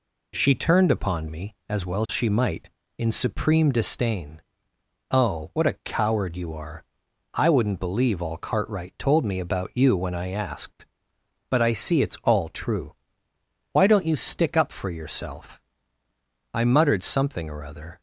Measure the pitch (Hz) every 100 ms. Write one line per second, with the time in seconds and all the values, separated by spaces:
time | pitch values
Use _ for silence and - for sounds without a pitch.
0 | _ _ _ - - 131 - 180 180 113
1 | 104 85 78 80 98 _ - 107 92 101
2 | 110 - 113 104 120 82 - _ _ -
3 | 117 - 123 - - 160 156 120 107 -
4 | 117 104 76 78 _ _ _ _ _ _
5 | _ 131 117 82 80 156 160 104 - -
6 | 110 110 92 85 85 78 76 78 _ _
7 | _ _ _ - 147 139 104 95 90 101
8 | 131 90 82 82 - 110 - 98 87 -
9 | 139 156 117 92 90 92 92 - 135 95
10 | 90 87 92 98 92 73 - _ - _
11 | _ _ _ _ _ 123 117 113 - 165
12 | 107 - - 107 80 - - 104 73 -
13 | _ _ _ _ _ _ _ 147 202 208
14 | 160 160 - - 170 160 151 - 98 82
15 | 76 - 78 71 - - _ _ _ _
16 | _ _ _ _ _ 110 120 135 160 101
17 | - 135 139 - 80 73 76 76 80 -